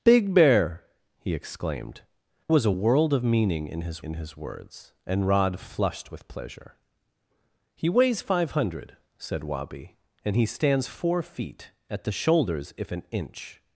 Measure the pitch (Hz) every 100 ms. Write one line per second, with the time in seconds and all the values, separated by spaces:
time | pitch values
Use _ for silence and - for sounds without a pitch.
0 | - 240 202 180 151 113 82 82 _ _
1 | _ _ 101 78 - - 82 67 55 -
2 | _ _ _ _ - 160 110 92 107 135
3 | 156 139 120 117 107 82 78 82 85 82
4 | 76 80 78 - 71 50 50 - - _
5 | - 95 98 98 95 90 - - 95 -
6 | - 80 - - 60 - - _ _ _
7 | _ _ _ _ _ _ _ _ 160 208
8 | 254 226 - 180 160 156 107 80 - -
9 | _ _ - 82 73 69 69 71 80 _
10 | _ _ 104 101 110 - 143 139 123 -
11 | 170 175 - - 85 - - _ _ 104
12 | - - - 170 101 78 71 - 101 87
13 | - 107 73 - - - _